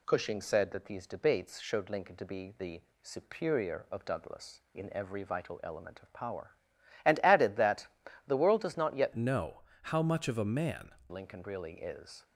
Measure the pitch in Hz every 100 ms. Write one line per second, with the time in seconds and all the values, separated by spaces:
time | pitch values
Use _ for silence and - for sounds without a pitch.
0 | - 135 - 104 - 107 95 98 - 98
1 | - 92 151 110 90 - - 110 95 101
2 | 90 92 95 95 95 98 92 82 _ _
3 | - - _ - 160 143 92 80 - 98
4 | - 85 - - - - _ - 98 98
5 | 95 101 95 90 - 87 87 80 90 -
6 | - - 120 87 - _ _ _ _ -
7 | 147 156 175 196 113 101 104 101 - _
8 | - - - 135 175 220 180 165 156 135
9 | 131 - 120 131 78 - - - - 160
10 | 160 165 - 117 104 123 160 - - -
11 | - 92 95 98 92 95 82 87 87 71
12 | - - _